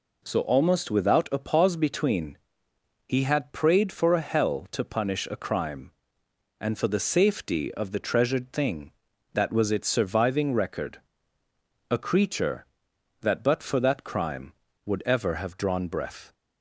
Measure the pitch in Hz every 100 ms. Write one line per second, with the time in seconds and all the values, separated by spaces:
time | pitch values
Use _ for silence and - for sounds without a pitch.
0 | _ _ - 110 - 127 165 180 - 104
1 | 92 131 - 139 - 156 185 165 156 -
2 | 143 98 76 - _ _ _ _ _ _
3 | _ 131 135 147 131 - 156 185 208 -
4 | 170 170 151 156 101 69 - - 120 113
5 | 101 95 - - - 101 80 71 65 _
6 | _ _ _ _ _ _ 110 110 110 101
7 | - 175 208 202 - 85 67 - 101 98
8 | - 120 120 131 127 - 139 80 71 _
9 | _ _ _ - 101 113 107 107 - -
10 | 98 110 123 135 147 117 92 - 71 -
11 | _ _ _ _ _ _ _ _ _ 120
12 | - 185 202 - 78 62 _ _ _ _
13 | _ _ 110 95 135 156 - 131 127 139
14 | - 101 82 67 65 _ _ _ - 95
15 | - 127 92 80 90 - 98 92 90 82
16 | 65 - - _ _ _